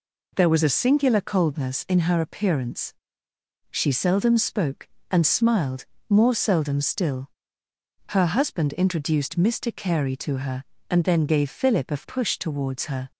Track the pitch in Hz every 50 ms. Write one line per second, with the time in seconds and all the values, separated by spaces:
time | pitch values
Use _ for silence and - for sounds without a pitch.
0 | _ _ _ _ _ _ _ - 180 165 160 151 160 147 - - - 247 285 294
1 | - 262 226 208 - - - 190 170 156 139 151 135 127 135 - - - 185 180
2 | 160 170 180 170 160 - - - 208 196 160 135 127 120 - - - - _ _
3 | _ _ _ _ _ _ _ _ _ _ _ _ _ _ - - - 147 131 -
4 | - 180 180 202 214 240 233 226 - - - 214 165 139 139 _ - _ - -
5 | - _ - 170 160 - - - 233 233 233 196 151 131 131 131 - _ - -
6 | _ _ 202 208 220 247 240 - - - 190 165 147 143 139 143 143 - - -
7 | 190 151 131 127 135 _ _ _ _ _ _ _ _ _ _ _ _ _ _ _
8 | - - - 196 180 165 165 233 294 - _ - 151 143 - - 185 185 - 165
9 | 143 - 156 151 139 - - 170 175 226 233 - - 233 - - - 185 170 156
10 | 143 131 131 - - - 139 131 135 139 131 127 - _ - - _ _ 175 180
11 | 160 185 175 165 156 143 156 147 147 139 - - - 262 240 160 127 - 151 143
12 | - - - 262 233 - - - - 165 143 143 139 135 131 - - - 135 131
13 | 135 - _